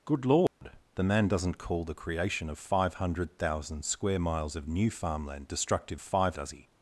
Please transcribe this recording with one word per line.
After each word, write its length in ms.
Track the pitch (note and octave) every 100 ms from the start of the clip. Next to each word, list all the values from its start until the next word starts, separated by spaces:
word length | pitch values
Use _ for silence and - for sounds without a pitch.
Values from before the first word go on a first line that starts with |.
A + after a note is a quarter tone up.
"Good 220 | - D3
Lord! 460 | B2+ D3+ F3+ _ - - _
The 80 | -
man 240 | F#2 G#2+ G2
doesn't 320 | F#2+ F2+ D#2+
call 240 | - E2+
the 100 | D#2+
creation 560 | D#2 - E2 F#2 - D#2+
of 80 | D2
five 380 | - F#2+ F#2
hundred 420 | - F#2 E2+ E2+ -
thousand 480 | E2+ D2+ D2 D2+
square 320 | - - G2+ F#2+
miles 380 | E2+ D#2+ D2+
of 120 | D#2+ C#2+
new 220 | E2+ A2
farmland 580 | - F2 D#2 C#2+ C#2+ C#2
destructive 540 | F2 - F#2+ - D#2
five, 380 | - F#2+ F#2
does 160 | D#2+ C#2+
he?" 200 | C#2+ - _